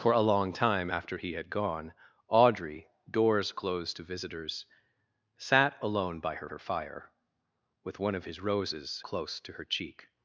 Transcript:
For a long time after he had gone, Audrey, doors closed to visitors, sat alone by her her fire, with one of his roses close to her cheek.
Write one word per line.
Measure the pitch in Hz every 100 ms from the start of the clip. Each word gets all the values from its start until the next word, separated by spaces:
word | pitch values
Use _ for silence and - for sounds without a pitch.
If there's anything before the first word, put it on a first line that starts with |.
For | 117
a | 117 110
long | 101 95
time | - 117 98 87
after | 85 - 92
he | 92
had | 82 82
gone, | 98 104 80 80 - - _ _
Audrey, | 113 123 101 80 76 - _ -
doors | 110 113 107 95
closed | - 95 90 82 -
to |
visitors, | 85 92 90 82 80 - - _ _ _ _ _ _ _
sat | - 135 139 -
alone | 110 104 92 82
by | 80 76
her | 76
her | 76
fire, | - 87 73 71 - _ _ _ _ _ _ _
with | 92 -
one | 101
of | 95
his | 85 82
roses | 98 101 92 78 73 -
close | - 92 76 -
to | -
her | 82
cheek. | 80 - 95 - - _